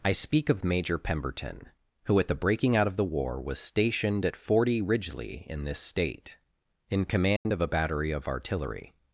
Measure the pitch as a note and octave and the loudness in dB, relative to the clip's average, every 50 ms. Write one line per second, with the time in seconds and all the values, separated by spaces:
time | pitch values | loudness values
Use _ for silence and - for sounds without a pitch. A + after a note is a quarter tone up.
0 | - G2 G2 - - - - D#3 - - - G2 - F2+ F2 F2+ F2 - E2+ D#2+ | 2 2 2 2 2 2 2 2 2 2 0 2 2 2 2 2 2 0 -2 -2
1 | - - E2+ D2+ C2+ C2 - - - - G1+ - - - _ _ _ _ _ _ | 0 -2 -2 -2 -2 -4 -6 -6 -8 -8 -10 -10 -14 -20 _ _ _ _ _ _
2 | _ - G#2 G2 F2+ - D#2+ C#2+ F2 F#2+ A2 A2+ - B2+ A#2+ A2 G#2 G#2 F#2 G#2 | _ 2 2 2 4 2 -2 0 2 2 2 4 2 4 4 4 4 2 2 0
3 | G2+ F2 D2+ C#2+ C2 B1+ B1 C2+ B1+ C#2 C2+ - - - _ G#2 G#2+ A#2 A2+ - | -2 0 0 -2 -2 -2 -4 -6 -6 -4 -4 -4 -4 -2 _ 2 2 2 2 0
4 | - G#2+ G2+ G2+ F#2 F2 - - - - G#2+ A2+ A#2+ B2 A#2+ A2+ G2+ F2+ A2+ A#2 | 0 0 0 2 0 -2 -2 -4 0 2 4 4 4 4 2 0 0 0 0 0
5 | F2+ E2 - B1 A#1+ G2 F#2 D2 - - D2+ D2+ C#2+ C#2+ C#2+ - - - - F#2 | -2 -6 -8 -8 -8 -8 -10 -12 -10 -8 -8 -6 -4 -4 -4 -2 -2 -2 0 0
6 | E2+ D2 - - _ - - _ _ _ _ _ _ _ _ _ _ _ G2+ G2 | 0 0 -2 -8 _ -16 -16 _ _ _ _ _ _ _ _ _ _ _ -2 -2
7 | F#2+ - - F#2+ F2+ F#2+ G2+ G#2+ _ A2 G#2+ E2 E2+ D#2 - D#2+ D#2+ D#2 D#2 D2 | 0 0 2 2 4 4 2 2 _ -2 0 0 0 0 0 -2 0 0 -2 -2
8 | D2+ D#2 D#2 D2 C#2 C#2+ C2 B1+ - - G#2 E2+ C#2+ A#1 G#1+ - G1+ - _ _ | -2 -2 -2 -4 -4 -4 -6 -6 -4 -4 -4 -4 -4 -6 -8 -10 -14 -18 _ _
9 | _ _ | _ _